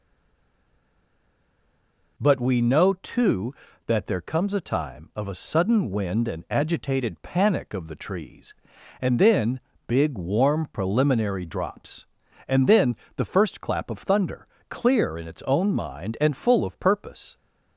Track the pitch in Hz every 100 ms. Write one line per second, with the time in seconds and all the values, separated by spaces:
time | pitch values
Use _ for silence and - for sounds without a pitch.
0 | _ _ _ _ _ _ _ _ _ _
1 | _ _ _ _ _ _ _ _ _ _
2 | _ _ 120 135 127 123 120 135 190 190
3 | - - 233 101 110 - - _ - 113
4 | - - - 160 196 196 - 92 73 -
5 | 80 - 98 - - 156 180 226 131 98
6 | 92 101 113 85 - 113 156 165 - 135
7 | 123 85 - 175 208 135 - 98 80 78
8 | - 92 73 - - - _ - - -
9 | 131 123 208 175 110 131 _ _ - 123
10 | 151 117 87 104 139 156 156 - 95 110
11 | 143 120 104 98 87 92 80 - - -
12 | _ _ _ - - 135 131 220 131 117
13 | _ - 117 - 107 - - 85 - 113
14 | - 208 165 - - _ _ - 240 269
15 | 107 82 82 - - 143 202 139 78 67
16 | 92 113 151 139 - 240 98 _ 185 202
17 | - - - - _ _ _